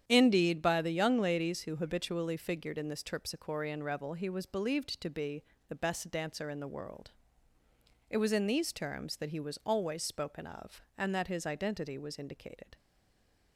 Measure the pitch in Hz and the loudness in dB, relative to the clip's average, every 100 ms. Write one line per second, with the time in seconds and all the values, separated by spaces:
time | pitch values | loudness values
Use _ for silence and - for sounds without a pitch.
0 | - 247 254 196 170 165 170 165 160 165 | 8 8 10 8 6 4 4 4 2 4
1 | 214 254 185 170 165 175 - 151 165 170 | 4 4 4 4 2 -2 -4 -4 -2 -2
2 | - 170 165 165 - 165 156 156 151 147 | -2 -2 -2 -2 -2 -4 -4 -4 -4 -6
3 | - 156 - 170 - 151 151 151 147 143 | -6 -6 -6 -10 -6 -4 -2 -4 -2 -4
4 | 143 165 190 185 180 196 214 285 - - | -4 -4 -2 -4 -4 -2 0 0 -2 -6
5 | 170 151 147 147 _ _ _ 147 170 170 | -6 -4 -4 -4 _ _ _ -2 -2 -2
6 | 170 165 160 - 151 147 139 139 - - | -4 -4 -4 -4 -6 -6 -6 -8 -8 -12
7 | - _ _ _ _ _ _ _ _ _ | -16 _ _ _ _ _ _ _ _ _
8 | _ 220 214 214 202 269 330 - 147 143 | _ 0 4 4 4 2 0 -4 -6 -4
9 | 156 - 151 160 147 147 - 220 170 160 | -8 -6 -4 -4 -6 -6 0 0 0 -2
10 | - - 143 - 156 - - - - - | -6 -4 -6 -6 -10 -12 -14 -16 -20 -4
11 | 196 190 180 175 165 151 202 208 147 135 | 0 0 0 -2 -2 0 -2 -2 -4 -6
12 | 147 147 139 - - - - - _ _ | -8 -8 -10 -10 -14 -16 -18 -20 _ _
13 | _ _ _ _ _ | _ _ _ _ _